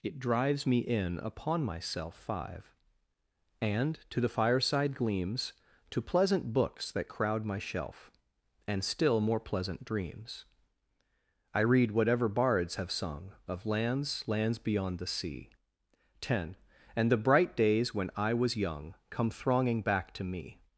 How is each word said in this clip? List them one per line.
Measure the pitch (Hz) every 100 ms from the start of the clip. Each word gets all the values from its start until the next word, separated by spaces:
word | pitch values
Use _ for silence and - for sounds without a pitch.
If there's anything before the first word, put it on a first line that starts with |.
It | 208 151
drives | 123 117 139 143
me | 131 123
in | - 117 90 87
upon | 110 - - 165
myself | 120 82 - - 82 -
five | - 98 - 87 - _ _ _ _ _ _ _ _ _
And | 110 104 147 156 -
to | -
the | 120
fireside | - 113 127 - 139 143
gleams, | 135 117 98 90 123 - - _ _ _
To | -
pleasant | - 175 190 185 -
books | 120 101 - -
that | 98 -
crowd | - 107 110
my | 107 98
shelf, | - 92 67 - - _ _ _ _ _ -
And | 101
still | - - 156 113
more | 107 113
pleasant | - 95 92 90
dreams. | - 110 87 - 113 - - _ _ _ _ _ _ _ _ _ _
I | 107
read | 110 127 120
whatever | 107 110 120 117
bards | 104 127 101 87 -
have | 90
sung | - 87 73 92 - -
Of | 92
lands | 107 107 117 131 143 -
lands | - 107 110 117
beyond | - 101 95 90
the | 90
sea, | - 85 67 58 _ _ _ _ _ _ _
ten | - 113 82 98 _ _ -
And | - 117
the | 117
bright | 117 143 175 -
days | 107 107 117
when | 104 92
I | - 107
was | 120 123
young | 120 92 76 76 - _
Come | - 117
thronging | - - 127 127 117
back | 104 98 -
to | -
me. | 92 90 - - _